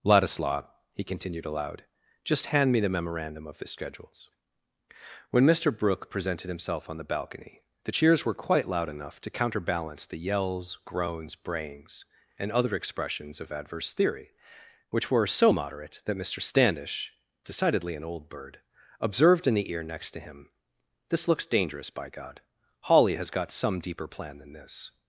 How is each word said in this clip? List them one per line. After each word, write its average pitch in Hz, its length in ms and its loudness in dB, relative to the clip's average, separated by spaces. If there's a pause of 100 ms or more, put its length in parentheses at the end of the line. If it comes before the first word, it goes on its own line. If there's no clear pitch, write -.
Ladislaw," 82 600 4 (300)
he 98 100 -6
continued, 87 420 -4
aloud, 76 380 -4 (400)
"just - 240 0
hand 139 240 4
me 120 80 4
the 101 100 2
memorandum 82 560 -4
of 76 140 -12
the - 80 -8
schedules." - 640 -10 (1000)
When 127 160 6
Mister 160 240 6
Brooke 107 400 2
presented 90 380 -4
himself 87 420 -4
on 80 80 -8
the 80 60 -8
balcony, - 580 -8 (220)
the - 80 -4
cheers 160 360 4
were 110 100 0
quite 135 340 0
loud 85 200 0
enough 73 320 -10
to - 100 -6
counterbalance 87 760 -2
the 82 140 -10
yells, 92 680 -2
groans, 85 500 -4
brayings, 76 680 -8 (320)
and 104 140 -4
other 117 240 2
expressions 76 680 -6
of 78 100 -10
adverse 78 420 -6
theory, - 380 0 (580)
which - 220 -2
were 113 160 4
so - 240 6
moderate 73 560 -2
that 101 120 -2
Mister - 240 -4
Standish 85 760 0 (280)
(decidedly 98 520 0
an 76 100 -8
old 82 240 -8
bird) 67 300 -14 (420)
observed 160 460 6
in 117 80 6
the 101 160 2
ear 85 120 -4
next 80 280 -8
to 82 100 -10
him, 76 300 -16 (580)
"This - 180 0
looks 165 200 2
dangerous, 78 420 0
by 69 220 -8
God! 67 320 -12 (380)
Hawley 123 340 6
has 87 160 -4
got 87 200 -2
some 98 300 0
deeper 82 260 -8
plan 76 340 -10
than 71 120 -16
this." - 400 -12 (180)